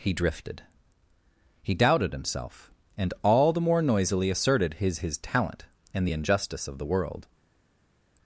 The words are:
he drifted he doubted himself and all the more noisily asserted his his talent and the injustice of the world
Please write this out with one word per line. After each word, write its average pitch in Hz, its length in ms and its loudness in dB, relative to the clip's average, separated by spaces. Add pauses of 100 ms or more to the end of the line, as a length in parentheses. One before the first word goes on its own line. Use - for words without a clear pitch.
he 98 120 -2
drifted - 500 -4 (1000)
he 95 120 -2
doubted 113 400 4
himself - 580 -10 (240)
and 92 260 -2
all 131 300 6
the 170 80 -2
more 170 220 2
noisily 95 480 2
asserted 92 460 0
his 95 240 -2
his 82 180 -4
talent - 480 -4 (260)
and 92 140 0
the 90 80 0
injustice 78 560 -2
of 69 80 -12
the 71 80 -8
world 82 440 -4 (960)